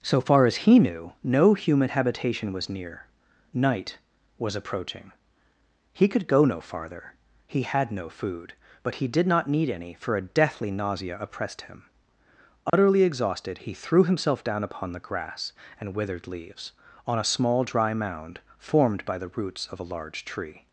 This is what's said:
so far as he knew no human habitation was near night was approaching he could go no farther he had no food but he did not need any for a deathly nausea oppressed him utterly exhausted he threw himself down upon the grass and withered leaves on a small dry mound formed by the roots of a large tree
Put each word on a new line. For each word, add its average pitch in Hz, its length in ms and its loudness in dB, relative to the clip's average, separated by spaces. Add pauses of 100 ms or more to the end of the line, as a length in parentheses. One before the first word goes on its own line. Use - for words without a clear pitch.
so - 160 2
far 139 260 6
as - 220 2
he 240 120 10
knew 85 340 0 (100)
no 147 300 6
human 139 360 2
habitation 120 640 -2
was 92 160 -6
near 90 360 -10 (480)
night 123 440 -2 (420)
was 107 160 -4
approaching 98 560 -8 (800)
he 202 140 4
could 196 200 0
go 139 160 6
no 104 160 2
farther 82 540 -12 (340)
he 139 140 -2
had 127 300 -2
no 90 180 -8
food 90 440 -8 (300)
but 120 120 -4
he 131 140 -4
did 165 180 2
not 170 220 2
need 151 200 0
any 87 300 -8
for 117 160 -2
a 95 140 -4
deathly 143 420 0
nausea 98 480 -4
oppressed - 440 -8
him - 200 -20 (840)
utterly 190 380 4
exhausted 117 560 -2
he 104 140 -10
threw 175 320 4
himself 160 360 0
down 107 220 -2
upon 95 300 -8
the 87 80 -10
grass 85 500 -8 (300)
and 98 140 -8
withered 95 340 -6
leaves 87 420 -12 (340)
on 117 140 0
a 107 60 -2
small 123 400 2
dry 110 280 0
mound 87 460 -6 (180)
formed 123 480 2
by 92 120 -4
the 90 120 -8
roots 95 400 -6
of 95 120 -12
a 87 100 -8
large 80 320 -10
tree 80 500 -10